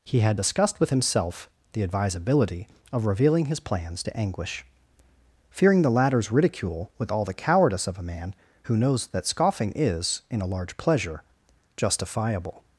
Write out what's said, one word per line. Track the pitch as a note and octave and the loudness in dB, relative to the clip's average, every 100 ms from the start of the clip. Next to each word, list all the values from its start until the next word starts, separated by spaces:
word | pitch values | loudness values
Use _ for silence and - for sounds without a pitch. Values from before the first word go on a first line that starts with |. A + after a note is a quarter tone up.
He | - B2+ | 0 2
had | A2 | 2
discussed | G#2 G2 - G3+ - | 2 -2 0 0 2
with | A#2 | 0
himself | C3+ A#2+ - E2+ - - _ _ | 2 2 0 -2 -8 -18 _ _
the | A2+ | -4
advisability | F#2+ G2 G2+ F2+ F2+ D3 G2+ F2 G2 _ _ | -2 0 -2 -2 0 2 2 -2 -12 _ _
of | B2 | -2
revealing | A2 G2 D3 E3 D3 | -2 2 2 2 0
his | D#3 | -4
plans | - F#2 E2 F2 | -4 -6 -4 -8
to | - - | -8 -4
Anguish, | G2+ F2 D#2+ - - _ _ _ _ _ _ _ _ | -4 -4 -10 -10 -16 _ _ _ _ _ _ _ _
fearing | - G3 F#3+ | 2 6 6
the | D3+ | 6
latter's | A#2 C3 B2+ G#2 | 4 4 2 2
ridicule | A#2+ E3+ - F#2 E2 F#2 _ | 2 2 0 -6 -6 -10 _
with | G#2+ | -4
all | G#2 | -2
the | G2 | -2
cowardice | F#2 - F#3 D#3+ F#2 - | -4 2 4 4 2 -4
of | F#2 | -6
a | |
man | E2+ E2+ F2+ - _ _ | -8 -8 -10 -12 _ _
who | - A2 | -2 2
knows | B2+ C3 - | 2 0 -2
that | - - | -6 -4
scoffing | - F3 - A3+ | 0 0 0 -4
is, | - C#3+ E2+ F2+ - _ | 0 0 0 -4 -6 _
in | A#2 | -4
a | F#2 | -2
large | F#2 F2+ - | -4 -6 -2
pleasure, | - D3+ F2 D#2 _ _ _ _ _ - | 0 0 0 -10 _ _ _ _ _ -4
justifiable. | A#2 - - - A2+ G2+ F2+ - _ | -2 -2 -4 -2 -2 -2 -6 -14 _